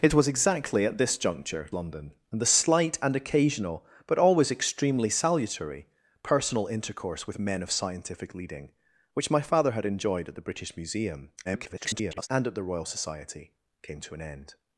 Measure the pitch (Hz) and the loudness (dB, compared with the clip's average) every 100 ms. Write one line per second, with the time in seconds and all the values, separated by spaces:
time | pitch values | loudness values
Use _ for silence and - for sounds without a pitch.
0 | 156 151 139 135 196 180 - 107 104 107 | 8 6 4 4 2 2 0 2 2 2
1 | 127 - 98 80 71 80 76 90 85 78 | 2 2 0 0 -6 -6 -4 -6 -6 -8
2 | 73 - _ 110 117 - - 165 165 - | -12 -16 _ -2 2 4 6 4 4 0
3 | 139 135 - 151 147 113 92 80 _ - | -2 -2 2 4 4 2 -4 -6 _ -20
4 | - 165 185 175 139 127 - - 143 131 | -2 4 6 6 4 2 -2 0 0 2
5 | 110 - 160 170 110 - 78 69 - _ | 2 2 2 2 0 -4 -8 -10 -14 _
6 | _ _ - 143 - 120 98 110 - - | _ _ 2 2 4 0 0 -4 -6 -8
7 | 92 82 - 101 101 95 92 - 95 92 | -6 -6 -8 -4 -2 -2 -2 -2 -2 -6
8 | - 87 95 90 90 71 71 _ _ _ | -10 -10 -10 -10 -10 -10 -12 _ _ _
9 | _ - - 151 143 160 143 113 104 98 | _ -4 2 0 4 2 4 2 -2 0
10 | 107 90 82 80 82 87 92 - 85 107 | 0 0 -4 -8 -10 -8 -10 -10 -6 -4
11 | 107 73 69 - 92 95 - - - - | -4 -6 -14 -12 -6 -6 -8 -8 -6 -4
12 | 101 - - 131 120 98 92 87 80 - | -4 -6 -2 0 0 -4 -4 -4 -4 -6
13 | - 78 73 78 - _ _ _ - 76 | -6 -8 -10 -14 -16 _ _ _ -12 -12
14 | - 78 78 69 67 - _ | -10 -10 -10 -12 -16 -20 _